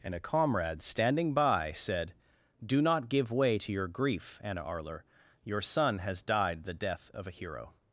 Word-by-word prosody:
And 90 - -6
a - - -6
comrade 100 - 0
standing 145 +8 +2
by 140 - +3
said: - - 0 0.5
"Do 135 +5 +3
not 160 -6 +3
give 140 -3 +1
way 120 -3 +3
to 105 - -3
your 95 -1 -2
grief, 125 - -3
Anna 100 -4 -5
Arler; 80 -1 -8 0.4
your 105 0 -3
son 125 +1 +2
has 95 0 -4
died 100 -8 +1
the 90 - -7
death 80 - -6
of - - -11
a - - -8
hero." - - -11
105 Hz, 180 wpm, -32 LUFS, 85-135 Hz, 0.5 s, by